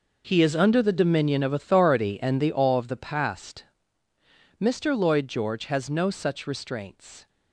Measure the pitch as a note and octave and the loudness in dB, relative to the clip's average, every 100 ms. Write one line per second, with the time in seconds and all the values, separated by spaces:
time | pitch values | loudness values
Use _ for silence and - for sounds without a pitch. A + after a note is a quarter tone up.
0 | _ _ - F#3 D#3 D#3 G3+ B3 G#3 F3+ | _ _ 0 2 4 4 4 4 2 2
1 | E3+ E3 D3 C#3 C3+ C#3+ - F#3+ F3 B2+ | 2 4 2 0 0 -4 2 4 4 4
2 | G#2 G2+ B2+ C3 D3+ C#3 C3+ B2+ A#2+ C3 | 0 -2 -2 0 0 0 2 2 -2 -10
3 | - D3 C3 F#2 - - _ _ _ _ | -6 -4 -4 -6 -16 -20 _ _ _ _
4 | _ _ _ _ _ _ G#3 B3+ D#4 C4 | _ _ _ _ _ _ -2 -2 -2 0
5 | F3 D3+ C3+ B2 G#2+ A2+ - C#3 C3 D3+ | 2 2 0 -4 -4 -6 -4 -6 -4 -2
6 | F#3+ F#3+ D3 - - C3+ - A#2+ G2 - | -2 -4 -8 -6 -10 -10 -8 -10 -10 -18
7 | - - _ _ _ | -20 -20 _ _ _